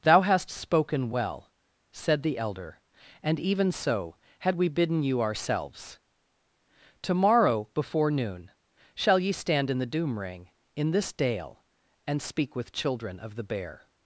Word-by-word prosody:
"Thou 165 +3 +10
hast 190 -1 +3
spoken 150 -7 0
well," 120 -2 -4 0.4
said 150 -3 0
the 155 -6 -1
elder; 100 -5 -6 0.4
"and 155 0 0
even 195 +1 +2
so 95 - -2 0.2
had 185 0 +1
we 180 0 +3
bidden 165 0 +1
you 130 -3 +1
ourselves. 110 -2 -3 1.0
To 185 - +1
morrow, 185 - +5
before 150 0 +1
noon, 100 - -3 0.5
shall 190 - +5
ye 190 +2 0
stand 145 -7 0
in 135 - 0
the 130 - -1
Doom 145 -1 -2
ring 90 -2 -9 0.3
in 150 +1 0
this 195 +4 0
Dale, 110 - -2 0.5
and 145 0 0
speak 145 -1 -3
with 120 -2 -6
children 115 -10 -3
of 110 -1 -12
the 115 - -6
Bear." 90 -6 -7
140 Hz, 155 wpm, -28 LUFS, 110-165 Hz, 1.0 s, Thou